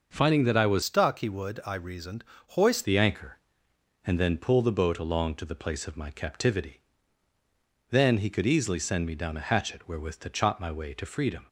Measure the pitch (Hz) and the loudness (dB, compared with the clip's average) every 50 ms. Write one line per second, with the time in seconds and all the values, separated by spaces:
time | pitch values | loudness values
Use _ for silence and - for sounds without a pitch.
0 | _ _ - - 139 156 156 147 131 120 110 113 110 104 101 92 - - - 196 | _ _ 0 2 2 4 4 4 4 4 4 4 4 6 4 2 0 2 2 4
1 | 196 147 - - - 110 95 98 95 98 113 156 - 104 98 95 87 90 90 90 | 4 4 2 -2 -6 -6 -4 -6 -6 -8 -8 -8 -8 -6 -6 -6 -6 -10 -10 -10
2 | 85 90 101 113 - _ - - _ _ - 175 196 233 233 - - 104 98 98 | -10 -10 -12 -12 -14 _ -20 -20 _ _ 2 4 4 4 4 2 0 2 4 4
3 | 107 101 - - - - - _ _ _ _ _ _ _ _ _ _ _ _ _ | 4 4 2 -2 -14 -18 -20 _ _ _ _ _ _ _ _ _ _ _ _ _
4 | _ - 90 85 90 87 85 78 - - 127 127 117 120 104 95 92 87 85 82 | _ 0 2 2 2 2 0 0 2 2 2 4 4 2 2 2 2 2 0 -2
5 | 82 80 85 82 82 80 78 - - 76 82 - - 85 78 - - - 76 - | -2 -2 0 0 0 0 -4 -6 -8 -10 -10 -8 -6 -6 -6 -6 -8 -10 -10 -10
6 | 76 76 - - - - - _ - 127 101 92 - - - _ _ _ _ _ | -10 -10 -8 -8 -8 -8 -8 _ -2 0 0 0 -6 -8 -18 _ _ _ _ _
7 | _ _ _ _ _ _ _ _ _ _ _ _ _ _ _ _ _ _ 117 127 | _ _ _ _ _ _ _ _ _ _ _ _ _ _ _ _ _ _ 2 4
8 | 139 131 120 101 104 101 - - 90 117 156 160 120 101 90 85 - - 98 87 | 4 4 4 2 0 -2 -2 0 0 2 2 0 0 -2 -4 -4 -2 -2 -2 -2
9 | 85 80 80 78 85 82 78 78 78 - 117 101 - - - - - - 85 78 | -2 -4 -4 -6 -6 -6 -6 -8 -2 0 0 0 0 -4 -12 -12 -12 -10 -10 -8
10 | 76 80 78 _ - 87 - - 113 104 101 - 90 82 78 78 76 73 71 - | -8 -10 -10 _ -12 -10 -2 0 0 0 0 -2 -8 -8 -6 -6 -8 -10 -10 -10
11 | 95 - - - 147 113 85 - - _ | -12 -8 -6 -2 -2 -2 -4 -6 -14 _